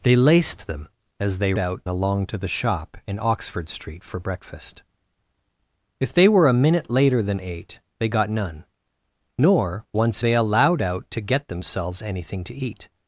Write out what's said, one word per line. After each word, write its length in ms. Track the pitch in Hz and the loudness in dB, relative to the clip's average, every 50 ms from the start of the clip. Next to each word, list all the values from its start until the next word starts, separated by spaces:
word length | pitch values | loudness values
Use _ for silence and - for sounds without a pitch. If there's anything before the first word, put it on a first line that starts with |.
| - | 4
They 120 | 123 123 | 4 4
laced 500 | 123 127 147 165 175 165 - - - - | 6 6 6 6 4 2 0 -4 -6 -8
them 220 | - 80 73 76 - _ _ _ _ _ _ | -10 -10 -10 -10 -16 _ _ _ _ _ _
as 180 | 101 104 95 | -4 -4 -2
they 160 | 92 101 98 98 | 0 0 0 0
out 280 | 104 92 90 92 - _ 90 | 0 0 -2 -4 -6 _ -4
along 380 | 90 92 95 98 98 98 95 | -2 0 0 0 0 0 -2
to 120 | - - 95 | -4 -4 -6
the 100 | 95 92 | -4 -4
shop 480 | - - - 120 98 82 78 _ - - _ - | -4 -2 -2 -2 -2 -2 -6 _ -16 -16 _ -8
in 100 | 98 107 | -8 -4
Oxford 480 | 110 113 110 - - - - - 82 - | -2 -2 -2 -2 -4 -6 -6 -6 -6 -6
Street 360 | - - - - 78 87 - | -10 -10 -10 -12 -12 -14 -12
for 160 | - - 92 | -10 -10 -8
breakfast. 640 | 87 95 92 - - - - 78 - - - - _ _ _ _ _ _ _ _ _ _ _ _ _ _ _ _ _ _ _ _ _ _ _ _ | -6 -6 -6 -6 -10 -16 -16 -16 -16 -18 -20 -20 _ _ _ _ _ _ _ _ _ _ _ _ _ _ _ _ _ _ _ _ _ _ _ _
If 140 | 135 - | -6 0
they 160 | - 175 185 208 | 4 6 6 6
were 180 | 214 190 165 | 6 6 4
a 160 | 131 123 123 | 4 4 4
minute 260 | 135 156 170 170 - - | 4 4 2 2 0 0
later 340 | 117 131 143 139 127 120 | 2 2 4 4 2 2
than 180 | 104 101 101 95 | 0 0 -2 -4
eight 400 | 92 92 87 85 90 - - - _ _ _ _ | -4 -8 -8 -10 -10 -16 -20 -20 _ _ _ _
they 100 | 113 113 | -4 0
got 220 | 107 107 104 101 | 0 0 0 0
none, 340 | 107 110 101 87 78 78 - _ _ _ _ _ _ _ _ _ _ _ _ _ _ | 0 -2 -2 -4 -6 -12 -18 _ _ _ _ _ _ _ _ _ _ _ _ _ _
nor, 480 | - 131 180 202 143 101 87 87 107 - _ | 2 4 4 4 4 2 -2 -4 -6 -10 _
once 300 | - 107 113 117 110 - | 0 0 0 2 0 0
they 140 | 120 117 117 | 0 2 2
allowed 480 | 120 113 107 104 110 131 160 180 147 | 2 2 2 4 4 4 4 2 0
out 280 | 104 90 90 92 - _ | 0 -2 -2 -4 -6 _
to 100 | - 113 | -8 -8
get 280 | 104 101 123 143 - - | -2 -2 -2 -2 -2 -6
themselves 520 | 90 87 90 - - 95 85 90 90 - | -8 -6 -4 -4 -4 -2 -4 -4 -6 -6
anything 420 | 110 107 95 92 87 - 101 95 87 | -6 -6 -6 -6 -6 -6 -8 -8 -6
to 80 | - - | -8 -8
eat. 360 | 139 131 - - _ - _ _ _ _ | -6 -6 -6 -8 _ -18 _ _ _ _